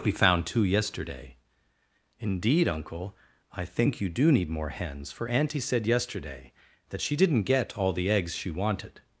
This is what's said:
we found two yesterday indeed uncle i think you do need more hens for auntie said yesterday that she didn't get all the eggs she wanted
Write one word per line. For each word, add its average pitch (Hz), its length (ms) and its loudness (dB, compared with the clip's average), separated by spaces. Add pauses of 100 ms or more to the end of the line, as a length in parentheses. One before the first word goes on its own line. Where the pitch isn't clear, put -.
we 107 80 2
found 90 360 4
two 113 160 2
yesterday 78 720 -2 (800)
indeed 110 500 2
uncle 85 480 -4 (360)
i 90 140 -6
think - 360 0
you 98 80 0
do 123 220 2
need 92 180 2
more 78 200 -2
hens 71 420 -8
for 117 180 -8
auntie 143 300 0
said 120 260 -2
yesterday 73 680 -4 (360)
that 98 120 -6
she - 140 -2
didn't 147 280 4
get 127 340 0
all 95 160 2
the 90 160 0
eggs 95 240 2
she - 160 -6
wanted 101 520 -4 (180)